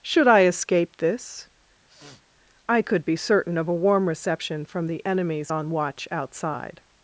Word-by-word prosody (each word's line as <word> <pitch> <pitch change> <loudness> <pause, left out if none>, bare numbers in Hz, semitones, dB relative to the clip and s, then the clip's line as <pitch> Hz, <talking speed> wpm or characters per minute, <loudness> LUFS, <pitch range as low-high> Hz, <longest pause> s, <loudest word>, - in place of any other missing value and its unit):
Should 320 -6 +4
I 215 -6 +9
escape 180 -1 +1
this, 165 +10 -4 1.2
I 230 -1 +4
could 185 -9 -1
be 160 - 0
certain 175 -2 +1
of 165 - -2
a 175 - -1
warm 195 +2 +3
reception 160 -1 -4
from 170 0 -6
the 165 +1 -7
enemies 165 -5 -2
on 155 -1 -4
watch 150 -4 -4
outside. - - -7
170 Hz, 155 wpm, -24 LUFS, 160-195 Hz, 1.2 s, I